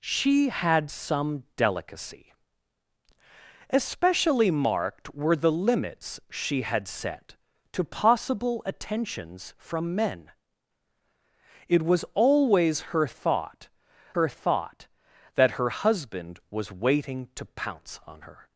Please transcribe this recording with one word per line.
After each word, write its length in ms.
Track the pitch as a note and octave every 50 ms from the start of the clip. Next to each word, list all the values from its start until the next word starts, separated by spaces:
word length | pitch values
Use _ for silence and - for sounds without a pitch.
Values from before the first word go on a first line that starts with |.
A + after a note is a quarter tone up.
| -
she 460 | - - - - C#4 C#4 C#4+ C#4+ C4+
had 400 | - - - E3+ D#3+ D#3+ D3+ D3
some 540 | - - - - D#3 C#3+ D3 D3+ D3+ C#3 - _ _
delicacy. 760 | - A#2+ G#2+ F#2+ F2 - - - - - - - C#2 - _ _ _ _ _ _ _ _ _ _ _ _ _ _ _ _ _ _ _ _ _ - - - - - - - _
Especially 800 | - C#4 - - - - - F4+ F4 - - E4+ C#4 A#3+ A3+ G3
marked 640 | D#3+ D3 C3+ A2+ G2+ F2 F2 G2 - _ _ - -
were 220 | D3 D3 D#3 E3+
the 160 | D3 D3 E3
limits 680 | D#3 E3+ F#3+ A3 B3 F3+ A2 F2 - _ - - - - _ _
she 340 | - - - - C#3+ C3 A2+
had 240 | - A#2+ G#2+ G2+
set 480 | - - - - F#2+ D#2 - _ - - _ _ _ _ _ _ _
to 120 | - - E3
possible 800 | - - - - A3 A#3+ A#3 - - C4 G3+ A#3+ B3 A#3+ - -
attentions 880 | F#3+ F#3 _ - - G#3+ A3+ A#3 - - - E2+ E2 F2+ F#2 - - -
from 380 | _ - - - D#3+ E3 E3+ F3
men: 360 | G3+ A3 F3+ G2+ E2+ D#2 - _ _ _ _ _ _ _ _ _ _ _ _ _ _ _ _ _ _ _ _ _ _ _ _ - - _
it 160 | - F3 E3+ D#3+
was 200 | E3 F3+ E3+ - - _
always 760 | - A3+ C4+ C#4+ D4 C#4+ B3 G#3 F3+ E3+ D#3+ D#3 - - - -
her 100 | D#3+ D#3
thought 640 | C3 - - - E3+ C#3 F#2 D#2 - - _ - _ _ _ _ _ _ _ _ _ -
her 100 | F3 E3
thought 600 | C#3+ - - - F3+ D3 G2 E2+ - _ _ - _ _ _ _ _ _ _ _ - _
that 160 | - C3 B2+
her 180 | - - B2 A#2+
husband 680 | - - - G#3+ A3+ F3+ C#3+ A2+ - F#2 E2+ E2+ F2 - _ _
was 200 | G2+ G#2+ G#2 -
waiting 600 | G2 F2+ G#2 B2+ C#3+ D3 C#3+ - C3 C3 B2+ - _
to 120 | - A2+
pounce 520 | - _ - - A2+ F2 E2 _ - - - -
on 140 | - D#2+ D2+
her. 200 | - D#2+ - - - _ _